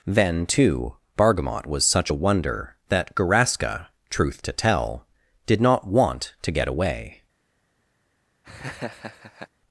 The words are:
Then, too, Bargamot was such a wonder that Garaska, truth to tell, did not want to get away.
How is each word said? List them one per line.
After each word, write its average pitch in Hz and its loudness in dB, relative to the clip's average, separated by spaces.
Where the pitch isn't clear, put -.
Then, 90 0
too, 76 2
Bargamot 82 0
was 71 -2
such - 0
a 80 -2
wonder 73 -2
that - -2
Garaska, 92 0
truth - -2
to - -8
tell, 62 0
did 107 2
not 127 2
want 92 0
to - -4
get 71 -2
away. 110 -4